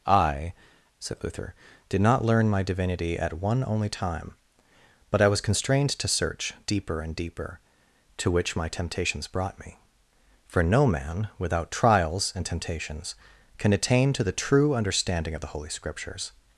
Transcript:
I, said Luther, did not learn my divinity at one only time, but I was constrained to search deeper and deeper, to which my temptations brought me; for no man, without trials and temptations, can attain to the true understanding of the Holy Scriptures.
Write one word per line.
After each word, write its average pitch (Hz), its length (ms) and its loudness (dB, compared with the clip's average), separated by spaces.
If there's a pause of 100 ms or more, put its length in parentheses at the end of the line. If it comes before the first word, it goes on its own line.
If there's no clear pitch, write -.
I, 82 480 2 (460)
said - 240 -10
Luther, - 320 -10 (340)
did 98 120 2
not 113 240 4
learn 113 240 4
my 98 140 0
divinity 90 540 -2
at 82 240 -4
one 117 240 0
only 107 240 -2
time, 85 460 -6 (760)
but 104 120 2
I 101 60 8
was 101 140 2
constrained 135 500 2
to - 160 -6
search - 460 -2 (120)
deeper 90 360 -4
and 80 140 -6
deeper, 85 440 -8 (580)
to - 140 0
which 87 240 0
my 82 140 -2
temptations 85 580 -4
brought 95 320 -4
me; - 180 -18 (720)
for 90 160 2
no 120 240 6
man, 82 500 -2
without 85 340 -2
trials 98 640 4
and 92 100 -4
temptations, 78 720 -6 (420)
can 104 160 4
attain 127 400 2
to 123 100 -2
the 95 80 0
true 143 420 4
understanding 90 600 -2
of 78 80 -8
the - 120 -12
Holy 76 160 -8
Scriptures. - 640 -10 (240)